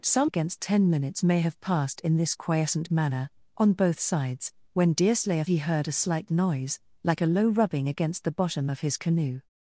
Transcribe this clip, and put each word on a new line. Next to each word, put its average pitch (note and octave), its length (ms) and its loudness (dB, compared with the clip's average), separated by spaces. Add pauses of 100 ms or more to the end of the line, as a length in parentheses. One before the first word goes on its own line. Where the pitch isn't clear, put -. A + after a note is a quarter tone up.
Some C#4+ 280 0
against F3 360 -2
ten G3 340 2
minutes C#3+ 320 -2
may F3 200 4
have E3 180 -2
passed D3+ 400 -2
in D#3+ 160 2
this D#3+ 180 0
quiescent D#3+ 560 -2
manner, C#3+ 400 0 (280)
on G#3 160 4
both F3+ 260 2
sides, C3 520 -4 (220)
when F3 180 4
Deerslayer F3 540 0
he F3+ 100 2
heard D3+ 320 -2
a D3 40 -6
slight - 360 -4
noise, D#3+ 500 -2 (240)
like E3 200 0
a E3 40 2
low G3 220 2
rubbing F#3+ 400 0
against D#3+ 360 -4
the E3 60 0
bottom D#3 380 -2
of C#3+ 120 -4
his D3 180 -2
canoe. D3+ 420 0 (260)